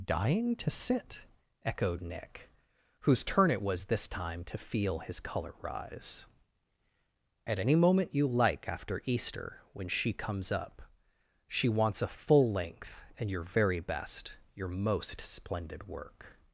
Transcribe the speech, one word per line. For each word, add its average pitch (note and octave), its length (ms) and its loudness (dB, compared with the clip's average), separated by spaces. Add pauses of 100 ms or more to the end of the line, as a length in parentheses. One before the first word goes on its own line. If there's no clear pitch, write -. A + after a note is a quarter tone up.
"Dying D#3 520 0
to - 160 -2
sit?" - 540 4 (380)
echoed F#2 380 -2
Nick, E2+ 480 -10 (520)
whose C3+ 220 6
turn F#3+ 280 4
it G#2 100 0
was F#2+ 240 0
this - 220 4
time E2+ 380 -4
to - 120 -8
feel F#2+ 420 -2
his - 200 -4
colour - 420 -4
rise. - 640 -6 (1200)
"At G#2+ 120 -2
any A#2 180 2
moment F3+ 380 4
you C#3+ 120 2
like A#2+ 400 2
after - 380 -6
Easter, - 580 -4 (120)
when F#2+ 160 -8
she - 240 -2
comes G2 360 -4
up. F2+ 300 -4 (680)
She - 200 0
wants A2 320 2
a G#2 80 0
full C#3 420 4
length - 540 -6 (140)
and G#2+ 120 -2
your F2+ 140 -4
very F#2 360 2
best, - 580 -6 (160)
your F#2+ 140 -8
most G2 520 -2
splendid E2+ 680 -4
work." - 540 -14 (140)